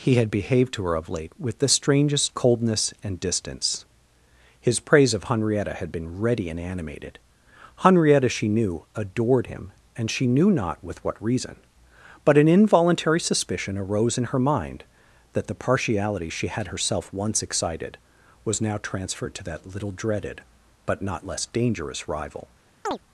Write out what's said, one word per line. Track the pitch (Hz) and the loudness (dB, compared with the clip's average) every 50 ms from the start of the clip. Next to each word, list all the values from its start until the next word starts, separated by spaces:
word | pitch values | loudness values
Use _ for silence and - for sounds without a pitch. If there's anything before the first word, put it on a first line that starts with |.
He | - 147 127 | 4 4 4
had | 120 117 107 | 4 4 2
behaved | 113 104 - - 135 127 131 127 - | 0 -4 -2 2 2 2 2 2 -2
to | - 95 | -6 -2
her | 87 82 | -2 -2
of | 80 82 - | -2 -4 -6
late | 92 80 80 82 - | -8 -8 -8 -12 -12
with | - 165 117 110 _ | -8 -8 -8 -2 _
the | 139 | 0
strangest | 135 - - - - 139 139 147 147 143 143 - - _ | 0 0 0 2 2 4 4 4 2 0 -2 -2 -4 _
coldness | - - 123 120 113 117 113 110 107 - - - _ - | 2 4 4 4 4 2 -2 0 -2 -2 -4 -6 _ -8
and | 104 95 82 | -8 -8 -4
distance, | - 90 82 - - 78 67 62 - - - - - _ _ _ _ _ _ _ _ _ _ _ _ _ _ _ | -4 -4 -4 -4 -6 -8 -10 -6 -6 -6 -6 -6 -12 _ _ _ _ _ _ _ _ _ _ _ _ _ _ _
his | - 123 113 - | 0 0 0 0
praise | _ - 165 147 139 123 110 | _ 4 6 6 6 6 2
of | 95 - | -4 -2
Henrietta | - 123 110 107 107 107 104 98 82 76 | -2 -2 0 0 0 0 -2 -2 -4 -6
had | - 95 80 | -8 -10 -8
been | 78 85 82 82 85 95 | -8 -8 -8 -8 -6 -4
ready | 110 117 123 113 95 82 | -2 -2 -2 -2 -4 -6
and | 80 85 | -6 -6
animated, | 87 87 92 92 80 73 71 - - 69 _ - _ _ _ _ _ _ _ - - - _ | -8 -6 -8 -8 -8 -10 -12 -12 -14 -16 _ -18 _ _ _ _ _ _ _ -20 -20 -20 _
Henrietta | - - 185 190 175 160 147 143 143 127 | 2 4 6 6 8 8 6 6 6 6
she | 117 - - 117 107 | 2 0 0 0 0
knew | 104 113 117 95 85 78 - _ _ | 2 2 0 0 -2 -6 -10 _ _
adored | 113 107 95 - 117 113 117 131 123 - | -8 -8 -6 -2 -2 2 2 2 2 2
him, | - - - - 92 _ _ _ _ _ | -4 -10 -12 -12 -14 _ _ _ _ _
and | - 113 110 | -6 -6 -4
she | - - 135 | -2 -2 0
knew | 120 123 139 175 214 | 2 2 4 4 4
not | 196 135 95 85 73 - - | 4 2 0 -4 -6 -8 -10
with | 85 82 - - | -14 -14 -6 -6
what | 92 - - | -6 -6 -4
reason, | 95 113 127 120 - - - - _ _ _ _ _ _ _ - - - - - _ | -2 -2 -2 -2 -2 -8 -14 -20 _ _ _ _ _ _ _ -20 -20 -20 -20 0 _
but | 160 143 | 6 8
an | 147 147 | 8 8
involuntary | 160 170 196 220 208 214 170 170 175 170 - - 165 156 170 | 8 8 8 8 8 6 6 6 4 2 2 2 0 0 0
suspicion | - - - - - - 95 87 - - 95 | 0 -2 -2 -2 -2 -4 -6 -6 -4 -6 -6
arose | 98 98 92 104 104 113 120 - | -6 -4 -2 0 2 2 2 0
in | 127 120 | -2 -2
her | - - 131 | 0 0 0
mind, | 127 143 151 117 78 69 65 - - _ _ _ _ _ _ _ _ _ _ | 2 2 0 0 -2 -6 -10 -14 -18 _ _ _ _ _ _ _ _ _ _
that | 104 - | -6 -4
the | - 98 | -4 -10
partiality | - - - 127 131 - - 113 98 101 107 104 90 85 80 | -6 0 0 0 2 2 -2 0 0 0 -2 -4 -4 -6 -8
she | - - - | -6 -6 -6
had | 92 - 117 107 90 | -4 -4 -6 -8 -6
herself | - 87 - - 113 90 - - - | -6 -6 -4 -2 -2 -4 -4 -6 -8
once | 95 101 110 104 - - | -4 -4 -2 -2 -4 -4
excited, | - - - 104 87 82 73 60 62 - - _ _ _ _ _ _ _ _ _ | -4 -4 -4 -4 -4 -4 -6 -10 -12 -12 -18 _ _ _ _ _ _ _ _ _
was | 113 104 - | -4 -2 -2
now | 110 107 104 | -2 -2 -4
transferred | 104 - - - 95 92 87 - - - 73 - | -4 -6 -6 -6 -6 -6 -8 -8 -8 -8 -10 -10
to | - 98 | -12 -10
that | 90 80 - - 95 | -10 -10 -10 -12 -14
little | 92 101 104 101 | -12 -10 -10 -10
dreaded, | 92 90 - 110 107 101 - - - - - _ _ _ _ _ _ _ _ | -8 -6 -4 -4 -4 -4 -6 -10 -12 -14 -18 _ _ _ _ _ _ _ _
but | - 95 - 95 | -4 -4 -2 -4
not | 95 85 78 - | -6 -6 -8 -8
less | 95 78 - - | -10 -8 -8 -8
dangerous | _ - 117 120 123 107 - 78 67 65 - - | _ -2 -2 0 0 -2 -2 -6 -8 -10 -10 -8
rival. | - 78 78 76 71 - - - _ _ _ _ _ _ _ _ - 285 - _ _ | -6 -6 -6 -6 -8 -12 -14 -16 _ _ _ _ _ _ _ _ -8 -8 -8 _ _